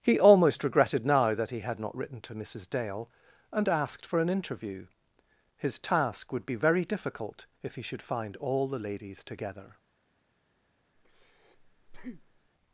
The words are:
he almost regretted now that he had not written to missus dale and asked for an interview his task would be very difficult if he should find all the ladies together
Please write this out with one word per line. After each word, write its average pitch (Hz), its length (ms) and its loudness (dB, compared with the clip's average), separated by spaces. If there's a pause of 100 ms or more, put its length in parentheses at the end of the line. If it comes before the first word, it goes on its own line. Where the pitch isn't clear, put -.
he 226 160 4
almost 185 440 8
regretted 135 420 4
now 131 300 4
that 107 160 -2
he 120 80 -6
had 110 200 -6
not 110 160 -6
written 127 260 -8
to - 120 -14
missus 107 320 -10
dale 113 420 -6 (460)
and 208 160 0
asked 156 360 -2
for 170 140 0
an 165 100 2
interview 104 580 -6 (720)
his - 200 -4
task 143 560 -2
would 120 120 -6
be 127 100 -4
very 160 280 2
difficult - 640 -8 (160)
if - 140 -10
he 123 80 -8
should - 180 -8
find 110 360 -6
all 135 300 -2
the 135 120 -6
ladies 101 440 -8
together 101 500 -10 (3000)